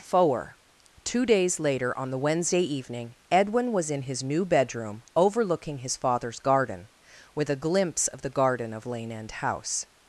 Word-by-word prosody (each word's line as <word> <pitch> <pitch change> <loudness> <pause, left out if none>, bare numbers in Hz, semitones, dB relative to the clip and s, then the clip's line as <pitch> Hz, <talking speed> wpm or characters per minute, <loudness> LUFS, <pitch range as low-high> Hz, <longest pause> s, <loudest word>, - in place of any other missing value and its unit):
FOUR. - - +2 0.5
Two 250 +1 0
days 180 -7 +4
later, 130 -5 0
on 130 0 -5
the 130 - -4
Wednesday 165 +5 +2
evening, 120 -6 -6
Edwin 220 +7 +3
was 175 -6 0
in 140 -2 -3
his 130 -1 -5
new 150 +8 0
bedroom, 115 - 0
overlooking 170 -5 +2
his 130 +1 -3
father's 120 -2 -1
garden, 135 -9 +1 0.5
with 150 -1 -2
a 140 -1 -2
glimpse 170 0 +2
of 125 - -14
the 140 - -5
garden 130 -4 +1
of 110 +1 -11
Lane 115 -2 -7
End 110 -1 -11
House. - - -3
135 Hz, 165 wpm, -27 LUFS, 125-175 Hz, 0.5 s, days